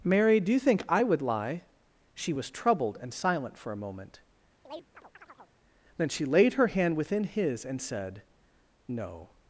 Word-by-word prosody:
"Mary, 215 +4 +6
do 205 +2 -1
you 260 - +4
think 260 -7 +3
I 235 - +5
would 165 - +2
lie?" 125 +7 -3 0.5
She - - -4
was - - -5
troubled 225 - 0
and 125 -1 -11
silent 160 -5 -2
for 110 - -9
a - - -8
moment, 100 -1 -12 1.8
then 165 -3 -1
she 150 - -3
laid 190 - +6
her 255 -4 +4
hand 175 -4 +1
within 200 +7 -1
his 160 - -3
and 130 0 -7
said: 100 -6 -8 0.6
"No. 100 -10 -10
155 Hz, 160 wpm, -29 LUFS, -, 1.8 s, Mary